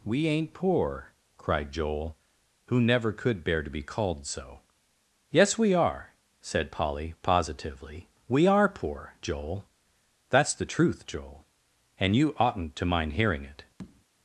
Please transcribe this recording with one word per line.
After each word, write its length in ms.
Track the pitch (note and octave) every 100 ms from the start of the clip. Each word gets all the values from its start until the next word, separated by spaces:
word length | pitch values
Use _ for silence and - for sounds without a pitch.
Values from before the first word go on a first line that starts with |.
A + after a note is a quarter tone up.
"We 240 | G#2 B2+ D#3+
ain't 260 | D3+ D#3
poor," 600 | - F#3+ D#3+ D2+ C2+ - _ _ _
cried 340 | - D#2 D2
Joel, 460 | D2+ D2+ D2+ D#2+ - _ _ _ _
who 160 | - B2
never 300 | A#2 B2 A2
could 320 | G2 B2+ G2+
bear 180 | E2 D#2+
to 80 | D2
be 140 | D2
called 420 | D2 - G2+ D2+
so. 360 | C#2 - C2 - _ _ _ _ _ _ _
"Yes, 300 | D3 G3+ -
we 160 | A3
are," 380 | F3+ B2 C2+ - _ _ _
said 300 | - E2+ D2
Polly, 420 | - D#2 C#2+ D#2+ -
positively, 880 | - F2+ E2 D2+ D#2+ C2+ C#2+ D#2+ - _ -
"we 200 | B2+ F3+
are 200 | G3+ G3+
poor, 480 | - E2 C#2+ D2 -
Joel. 440 | - D2 D2+ G2 - _ _ _ _ _ _
That's 240 | C3 D3
the 140 | - F#2
truth, 380 | - E3 -
Joel, 400 | - D#2 C#2 C#2 _ _ _ _ _ _
and 160 | F#2+
you 180 | A2+ D3+ -
oughtn't 380 | A#2+ G#2 D#2+ -
to 80 |
mind 280 | F2+ F2 D#2
hearing 300 | D2+ A2 D2+
it." 220 | C#2 - - _ - _ _ _